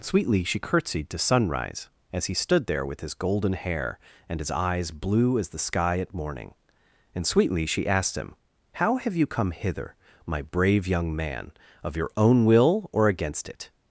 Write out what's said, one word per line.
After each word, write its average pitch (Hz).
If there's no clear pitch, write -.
Sweetly 107
she -
curtsied -
to -
Sunrise, 73
as 90
he 95
stood 160
there 71
with 69
his 78
golden 95
hair 80
and 82
his 78
eyes 90
blue 110
as 92
the 78
sky 87
at 90
morning, 73
and 87
sweetly 95
she -
asked 95
him, 57
"How 220
have 220
you 160
come 101
hither, -
my 76
brave 90
young 85
man 71
of 76
your 80
own 113
will 139
or 107
against 85
it?" -